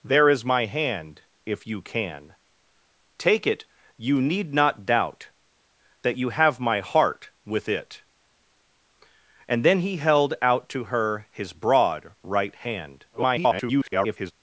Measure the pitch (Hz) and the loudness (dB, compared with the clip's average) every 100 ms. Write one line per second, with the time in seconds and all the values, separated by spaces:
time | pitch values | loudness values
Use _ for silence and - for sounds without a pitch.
0 | 110 143 147 139 120 127 110 139 147 98 | 2 4 6 4 2 0 0 -4 -4 -4
1 | 78 78 _ _ - 104 - 104 - 117 | -8 -18 _ _ -8 -8 -6 -10 -6 -6
2 | 95 73 73 _ _ _ _ _ _ _ | -6 -10 -18 _ _ _ _ _ _ _
3 | _ - 175 214 143 104 - _ _ - | _ -2 0 2 0 -4 -8 _ _ -10
4 | 117 139 135 190 170 143 147 - 98 117 | -2 0 0 -2 -2 0 0 0 -2 0
5 | 82 - - _ _ _ _ _ _ _ | 0 -6 -20 _ _ _ _ _ _ _
6 | 123 123 127 113 160 120 120 104 95 156 | -6 -4 -4 4 2 4 -2 -2 2 2
7 | 110 - - _ - 107 - 95 - - | 2 -2 -16 _ -6 -4 -2 -6 -6 -20
8 | _ _ _ _ _ _ _ _ _ _ | _ _ _ _ _ _ _ _ _ _
9 | _ _ _ _ - 120 139 190 185 180 | _ _ _ _ -4 2 2 2 -2 -2
10 | 151 147 143 - 127 123 - 131 107 120 | 2 4 2 0 0 0 -2 -10 -4 -2
11 | 110 107 104 - 95 80 110 131 98 78 | -2 -4 -10 -12 -12 -4 2 4 2 -2
12 | 76 _ 92 101 101 - 120 101 76 69 | -12 _ -4 -2 -2 -8 -10 -10 -10 -18
13 | - - 131 123 127 101 120 139 - 95 | -18 -4 0 2 0 0 0 -2 0 -2
14 | 101 - 92 _ | -2 -4 -10 _